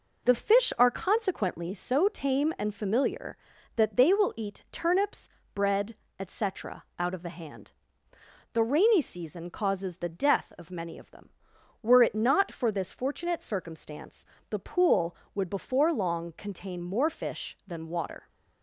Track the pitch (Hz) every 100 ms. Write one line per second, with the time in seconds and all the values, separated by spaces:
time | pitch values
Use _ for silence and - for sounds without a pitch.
0 | _ _ - 240 - 466 - - 247 -
1 | - 453 - - 185 - 170 202 - 262
2 | 392 - 277 269 294 - 214 - 196 226
3 | 277 - - - _ - _ - 214 -
4 | 285 403 403 - 208 - _ - 330 359
5 | 403 - - _ _ - 202 196 208 -
6 | _ _ 190 - 196 - - - _ -
7 | 180 180 175 160 160 117 - _ _ _
8 | _ - - - _ 226 226 294 440 415
9 | - 180 160 175 170 - 202 196 190 170
10 | 175 165 277 220 - - 170 180 170 143
11 | - - - _ _ _ _ _ 214 247
12 | 233 220 233 330 - - 233 196 185 -
13 | 262 - 339 349 - 196 160 160 - 151
14 | 131 - - _ _ 202 - - 359 208
15 | 170 _ _ - 180 190 - 262 311 277
16 | 185 170 170 - 202 185 190 180 175 202
17 | 302 - 156 135 - - - 170 160 170
18 | 147 - _ _ _ _